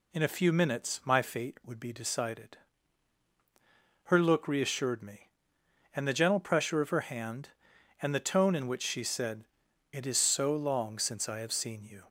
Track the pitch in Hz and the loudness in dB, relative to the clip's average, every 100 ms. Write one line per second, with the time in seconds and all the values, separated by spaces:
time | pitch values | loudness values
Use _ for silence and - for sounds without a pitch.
0 | _ 165 151 - 180 165 165 117 - - | _ 0 0 4 4 4 2 0 -4 -8
1 | - 131 - 120 123 - - 113 120 117 | 4 4 4 -6 -6 -10 -14 -10 -10 -8
2 | 113 - 117 113 110 - _ _ _ _ | -4 -2 -2 -6 -14 -20 _ _ _ _
3 | _ _ _ _ _ _ _ _ _ _ | _ _ _ _ _ _ _ _ _ _
4 | - 180 170 160 - 143 127 - 131 117 | 2 4 6 4 4 0 0 0 -2 -4
5 | 104 104 _ _ _ _ _ _ _ - | -8 -18 _ _ _ _ _ _ _ -4
6 | 139 139 170 202 - 160 - 156 143 165 | -2 4 4 4 2 0 2 -2 0 -2
7 | - 123 113 120 147 _ _ _ _ _ | -4 -8 -6 -8 -12 _ _ _ _ _
8 | 143 139 - 190 190 165 127 127 - 135 | -2 -2 2 4 4 2 -2 -4 -4 -4
9 | 117 - 120 110 - _ _ _ _ 139 | -4 -4 -4 -6 -14 _ _ _ _ -8
10 | 131 120 - - 139 151 147 131 110 107 | -2 2 2 2 0 0 0 0 -2 -4
11 | - 107 - 110 113 - 117 110 104 101 | -6 -4 -6 -6 -4 -4 -4 -8 -14 -18
12 | - | -20